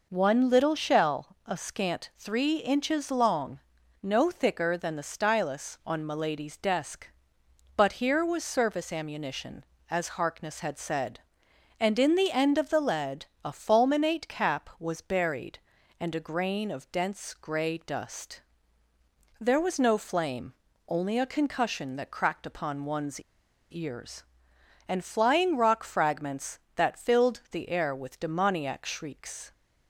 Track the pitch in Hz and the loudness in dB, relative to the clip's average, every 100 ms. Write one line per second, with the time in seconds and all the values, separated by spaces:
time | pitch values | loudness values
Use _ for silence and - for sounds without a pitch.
0 | _ 180 196 233 254 247 285 311 - 247 | _ 2 4 6 6 6 6 0 4 6
1 | 156 135 - _ - 175 - - 190 165 | 6 0 -8 _ -10 -8 -8 -4 -2 -2
2 | - _ - 226 285 320 - 285 - 311 | -8 _ -4 0 0 0 0 0 0 -2
3 | 277 254 226 165 131 135 _ _ _ _ | -2 2 2 2 -4 -12 _ _ _ _
4 | 196 214 339 - 233 - 170 175 175 151 | 0 2 2 2 0 2 0 0 -2 -6
5 | - - 208 220 165 135 - - - 160 | -10 -2 2 2 0 -4 -12 -14 -6 -6
6 | 156 151 156 151 147 - 196 180 - - | -4 -4 -4 -4 -10 -4 -2 -2 -4 -16
7 | - _ _ _ _ _ _ - 196 - | -20 _ _ _ _ _ _ 4 4 4
8 | 247 294 339 339 - - 226 180 - 160 | 0 2 0 -2 -2 0 0 -2 -6 -6
9 | 156 151 143 - - - - _ _ 170 | -6 -6 -8 -8 -12 -14 -18 _ _ -4
10 | 165 - 165 - 156 - 156 143 - 147 | -4 -2 -2 -2 -12 -6 -8 -6 -4 -2
11 | 117 - _ _ _ _ _ _ 220 214 | -2 -8 _ _ _ _ _ _ 0 4
12 | 285 349 381 240 277 285 302 311 277 156 | 4 4 2 2 2 2 2 0 2 0
13 | 139 139 - _ 156 - - 220 262 294 | -2 -8 -14 _ -12 -8 4 6 6 4
14 | 311 330 - - 190 151 - - 165 160 | 2 0 -6 -2 0 0 -6 -8 -6 -6
15 | _ 190 170 135 110 - _ _ _ _ | _ 0 0 -2 -8 -16 _ _ _ _
16 | 170 160 156 165 185 202 214 135 - 180 | -4 -4 -4 -2 -2 -2 -4 -6 -6 -4
17 | 185 202 - - - 156 160 165 - 135 | -2 -6 -14 -14 -6 -2 -2 -4 -6 -6
18 | 104 - - - _ _ _ _ _ _ | -6 -12 -16 -18 _ _ _ _ _ _
19 | _ _ _ _ 226 277 359 - 247 214 | _ _ _ _ 0 2 2 2 4 2
20 | - 180 156 123 127 _ _ _ - 170 | 0 -2 -2 -4 -10 _ _ _ -4 -2
21 | 185 233 254 - 285 - 233 - 139 131 | 0 -2 -2 0 0 0 -2 -2 -6 -8
22 | - - 175 - 156 - 156 143 143 151 | -10 -2 -2 -2 -14 -8 -6 -4 -4 -4
23 | 147 - - _ _ _ _ 170 156 120 | -4 -8 -18 _ _ _ _ -8 -6 -8
24 | - - _ _ _ _ _ _ - 185 | -12 -18 _ _ _ _ _ _ -6 -6
25 | - - 226 311 370 277 226 220 - - | -4 2 4 4 4 4 4 2 0 2
26 | 156 147 147 139 - - _ - 160 - | 2 2 -4 -6 -10 -14 _ 0 0 0
27 | - 240 247 226 _ 170 - 175 151 135 | 2 4 4 0 _ -10 -4 -2 -2 -4
28 | 131 - 160 165 202 180 139 - - - | -10 -6 -4 2 2 0 -4 -6 -8 -10
29 | 160 - - - - _ _ _ | -10 -12 -14 -14 -16 _ _ _